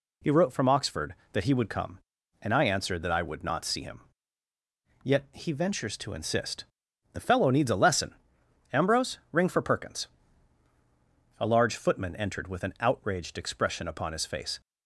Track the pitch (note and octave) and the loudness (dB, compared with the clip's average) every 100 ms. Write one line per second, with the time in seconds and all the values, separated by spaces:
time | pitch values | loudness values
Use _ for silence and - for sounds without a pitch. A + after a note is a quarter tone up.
0 | _ _ D3+ D3 B2+ - C3 C3+ - D#2 | _ _ 2 4 4 4 4 4 2 -4
1 | D2+ - _ G#2+ G#2+ B2+ A2 G2+ F2+ F#2 | -6 -8 _ -2 2 2 2 -2 -6 -10
2 | _ _ _ _ G#2+ A#2+ B2+ G2 - F2 | _ _ _ _ 0 2 4 0 -2 -4
3 | F2 E2+ E2 D2+ E2 D#2+ - D2+ C#2 A#1+ | 0 -2 -2 -6 -4 -4 -4 -6 -8 -16
4 | - _ _ _ _ _ _ _ _ _ | -20 _ _ _ _ _ _ _ _ _
5 | - C3+ - - - C#3 F3+ - G#2+ - | 0 0 0 -10 -6 -2 -2 -2 -6 -8
6 | - E2 D2+ G#2+ - - - _ _ _ | -8 -8 -2 -4 -4 -10 -14 _ _ _
7 | _ - - B3+ D#3 C3+ C3 G2 D#3 C#3 | _ -10 0 4 4 4 2 4 4 2
8 | - - _ _ _ _ _ C3 F#3 A#3+ | -4 -12 _ _ _ _ _ 0 2 2
9 | B3+ - _ D#3 F3+ - - A2+ - - | 0 -8 _ 2 2 0 0 -2 -2 -12
10 | - _ _ _ _ _ _ _ _ _ | -12 _ _ _ _ _ _ _ _ _
11 | _ _ _ _ A2 A2+ A#2 - - D3+ | _ _ _ _ 2 4 4 2 0 0
12 | F#2 E2 G2+ - F2 F2+ G2 - A#2+ - | -4 -4 -4 -4 -8 -6 -6 0 0 0
13 | G#2+ F#2 D#2+ - - - G2 - E2+ D#2+ | -4 -4 -6 -8 -10 -2 -2 -2 -8 -6
14 | E2+ D#2+ - C#2+ - - _ _ | -6 -4 -6 -6 -8 -12 _ _